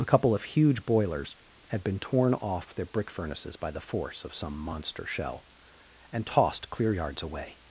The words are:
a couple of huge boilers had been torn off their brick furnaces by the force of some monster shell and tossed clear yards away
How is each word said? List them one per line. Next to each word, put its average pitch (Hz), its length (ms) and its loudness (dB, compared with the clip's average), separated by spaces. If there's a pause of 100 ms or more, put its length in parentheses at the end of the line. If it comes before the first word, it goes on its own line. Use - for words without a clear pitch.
a 117 40 2
couple 123 280 6
of 101 120 2
huge 147 380 4
boilers 98 520 2 (320)
had 104 160 -4
been 98 160 0
torn 127 340 4
off 92 400 -4
their 87 140 -4
brick - 240 -4
furnaces - 440 -6
by 82 140 -6
the 76 100 -8
force - 460 -6
of 73 80 -10
some 76 240 -6
monster 78 480 -6
shell 65 400 -6 (680)
and 113 140 -4
tossed - 460 2
clear 110 200 0
yards 80 300 -2
away 73 380 -10 (120)